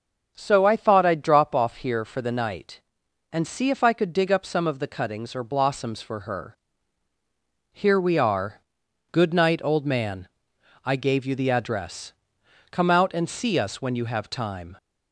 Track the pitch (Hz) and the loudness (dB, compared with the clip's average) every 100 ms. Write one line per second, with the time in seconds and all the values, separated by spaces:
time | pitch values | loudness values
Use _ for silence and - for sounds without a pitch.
0 | _ _ _ - - 202 196 226 - 196 | _ _ _ -20 2 4 6 4 6 6
1 | 180 165 160 147 151 139 117 - 131 117 | 6 2 6 6 6 0 0 -2 -4 -4
2 | 110 - 120 120 113 90 - - _ _ | -4 -6 -4 -4 -4 -6 -14 -20 _ _
3 | _ _ _ 160 160 - 262 269 240 226 | _ _ _ -6 -6 -4 -2 2 2 2
4 | 190 160 190 190 - 180 165 135 143 - | -2 0 0 0 0 -2 -2 -4 -8 -4
5 | 117 107 117 127 113 139 135 - 120 110 | -6 -6 -8 -10 -6 0 0 -2 -8 -10
6 | - 107 101 92 107 _ _ _ _ _ | -10 -10 -8 -10 -10 _ _ _ _ _
7 | _ _ _ _ _ _ _ - 202 196 | _ _ _ _ _ _ _ -2 2 2
8 | 180 160 117 98 101 - _ _ _ _ | 2 2 2 0 -4 -10 _ _ _ _
9 | _ - 175 175 165 165 139 156 139 127 | _ 2 2 4 2 2 0 -2 0 -2
10 | 107 95 92 _ _ _ _ _ 127 135 | -2 -6 -14 _ _ _ _ _ -6 -2
11 | 135 135 127 131 131 123 110 107 87 - | 0 0 -2 -2 0 0 -2 -6 -6 -14
12 | - _ _ _ _ _ _ - 180 175 | -18 _ _ _ _ _ _ -2 2 4
13 | 185 170 170 - 247 156 101 - 131 120 | 2 -2 -6 -4 -2 0 -2 -4 -4 -4
14 | 117 117 - - 107 95 85 95 _ _ | -4 -6 -6 -8 -6 -8 -12 -18 _ _
15 | _ | _